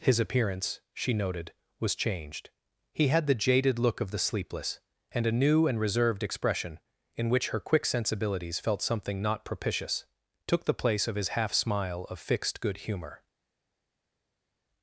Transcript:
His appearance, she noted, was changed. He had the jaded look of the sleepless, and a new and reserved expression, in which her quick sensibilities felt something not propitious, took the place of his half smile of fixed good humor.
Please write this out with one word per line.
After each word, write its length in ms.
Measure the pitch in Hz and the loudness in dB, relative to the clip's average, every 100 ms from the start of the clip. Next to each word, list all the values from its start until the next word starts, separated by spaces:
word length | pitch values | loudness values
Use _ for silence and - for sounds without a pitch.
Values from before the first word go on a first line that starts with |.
His 180 | - 113 | 4 4
appearance, 640 | 110 127 107 95 - - _ | 2 0 0 -2 -6 -8 _
she 180 | - - | -6 -2
noted, 400 | 110 98 85 82 _ _ _ | 0 0 -2 -8 _ _ _
was 140 | 110 | -2
changed. 560 | - 113 92 76 - - _ _ _ _ | 0 -2 -2 -8 -12 -14 _ _ _ _
He 180 | - 147 | 0 2
had 180 | 160 147 | 2 2
the 80 | |
jaded 420 | 123 - 127 135 120 | 2 4 4 2 2
look 240 | 120 - | 0 2
of 80 | 98 | -4
the 80 | 101 | -2
sleepless, 640 | - 107 87 80 - - _ _ _ | -2 -2 -4 -6 -6 -10 _ _ _
and 160 | 120 117 | -2 0
a 40 | |
new 360 | 120 139 156 160 | 2 4 4 4
and 120 | 113 | 2
reserved 440 | 107 107 117 101 | 2 2 2 0
expression, 560 | 104 - 117 98 90 78 _ _ _ | -4 -2 -2 -2 -4 -10 _ _ _
in 160 | - 117 | -4 2
which 200 | 117 - | 2 2
her 100 | 110 | -4
quick 260 | - 156 | 2 2
sensibilities 760 | - 123 110 104 107 95 85 - | 4 0 0 0 0 0 -2 -4
felt 220 | - 101 | -2 0
something 400 | - 110 - 98 | 0 -2 -2 -2
not 240 | 107 110 | 0 -2
propitious, 600 | - 101 117 - 82 - - _ _ _ - | -4 -4 -2 -2 -4 -6 -8 _ _ _ -2
took 180 | 175 | 0
the 160 | - 135 | 0 0
place 260 | 123 107 - | 0 2 0
of 60 | |
his 240 | 104 98 - | -2 -2 -2
half 160 | 110 | 0
smile 540 | - 113 101 92 87 92 | 0 0 0 0 -4 -6
of 80 | 95 | -10
fixed 440 | - 117 - - | -2 -2 -2 -2
good 160 | 107 92 | -4 -4
humor. 440 | - 98 76 - _ _ _ _ _ _ _ _ _ _ _ _ _ _ _ _ | -4 -6 -6 -12 _ _ _ _ _ _ _ _ _ _ _ _ _ _ _ _